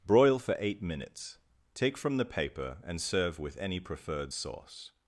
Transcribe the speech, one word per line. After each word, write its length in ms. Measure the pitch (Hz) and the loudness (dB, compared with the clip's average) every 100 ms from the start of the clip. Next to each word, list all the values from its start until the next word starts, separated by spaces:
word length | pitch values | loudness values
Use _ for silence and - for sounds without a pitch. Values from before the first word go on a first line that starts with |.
| - | 8
Broil 320 | 110 139 131 | 8 8 6
for 160 | 117 - | 0 0
eight 220 | 104 - | 0 -2
minutes. 560 | 90 76 - - - - _ _ _ | -4 -4 -8 -12 -16 -16 _ _ _
Take 240 | - 131 139 | -2 0 0
from 200 | 147 135 | -2 0
the 80 | |
paper 520 | 120 - 71 - 65 65 | -2 -2 -4 -4 -8 -8
and 160 | - 85 | -8 -6
serve 400 | - 98 87 78 | -2 0 0 -2
with 180 | 73 - | -8 -6
any 220 | 95 90 | -4 -4
preferred 540 | - 76 - 73 69 | -6 -10 -6 -6 -6
sauce. 600 | - - - - - - _ | -8 -8 -10 -14 -18 -20 _